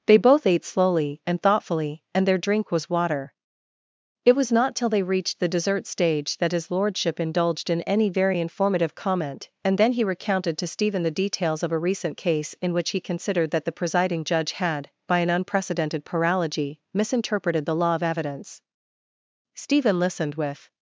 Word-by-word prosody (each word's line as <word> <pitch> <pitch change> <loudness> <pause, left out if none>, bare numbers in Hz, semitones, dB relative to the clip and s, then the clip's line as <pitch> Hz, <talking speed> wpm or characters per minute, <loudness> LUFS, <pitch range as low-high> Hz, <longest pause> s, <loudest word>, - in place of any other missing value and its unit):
They 215 - +10
both 265 +5 +6
ate 175 -3 +3
slowly 160 -6 +1
and 175 0 -1
thoughtfully, 165 -7 +1
and 190 +1 +2
their 190 -1 +4
drink 205 +4 -1
was 165 -1 -1
water. 165 -5 -1 0.9
It 245 +1 +8
was 265 -3 0
not 235 +3 +3
till 235 -2 0
they 210 -2 +2
reached 185 -1 -1
the 180 - +1
dessert 180 +3 -1
stage 155 -4 0
that 170 -2 0
his 170 -1 -3
lordship 185 -3 -1
indulged 170 0 -1
in 170 0 0
any 210 +1 +2
very 190 -1 +1
informative 170 -1 0
comment, 175 -8 -4
and 190 +1 +1
then 225 +4 +5
he 240 -1 +1
recounted 185 -4 -2
to 175 - -2
Stephen 205 +2 -1
the 165 -1 0
details 175 -3 -1
of 170 - -1
a 165 - +1
recent 175 -1 -2
case 155 -4 -2
in 180 -1 -1
which 175 -1 -1
he 190 - -1
considered 175 -2 -2
that 160 -3 -1
the 165 - -2
presiding 175 0 0
judge 160 -1 0
had, 160 -6 -3 0.2
by 180 -1 +3
an 175 0 +1
unprecedented 175 -4 -1
paralogy, 165 -4 -1
misinterpreted 205 - 0
the 160 - -1
law 170 0 +2
of 165 - -3
evidence. 160 -4 -4 0.9
Stephen 255 -11 +2
listened 175 -5 -1
with 145 -2 -6
175 Hz, 180 wpm, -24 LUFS, 165-195 Hz, 0.9 s, They